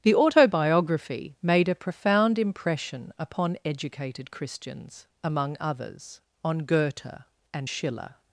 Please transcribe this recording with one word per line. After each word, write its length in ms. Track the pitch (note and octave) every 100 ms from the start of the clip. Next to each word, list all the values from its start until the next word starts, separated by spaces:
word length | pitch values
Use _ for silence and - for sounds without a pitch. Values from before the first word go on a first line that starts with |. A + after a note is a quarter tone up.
The 120 | G#3+
Autobiography 1200 | G#3+ D#4 D#4 C4 F3 D3+ E3 E3 D#3+ - C3+ D3 -
made 260 | F3 F3 F3
a 60 |
profound 640 | F3+ - - G3+ G3+ A3 A3+
impression 720 | G#3 F#3+ E3+ D#3 - C3 - -
upon 380 | D#3+ - F3 F3
educated 680 | D3+ C#3+ D3 - C3+ B2+ C3
Christians, 760 | - C#3 - - C3+ - - - _
among 340 | E3 D3+ C#3 D3
others 640 | D#3 C3 A2+ - - - _ _
on 160 | E3 D#3+
Goethe 640 | D3 D#3+ D3 - B2+ - - _ _
and 160 | C#3+ C3
Schiller. 480 | - D3+ A2+ F#2+ - _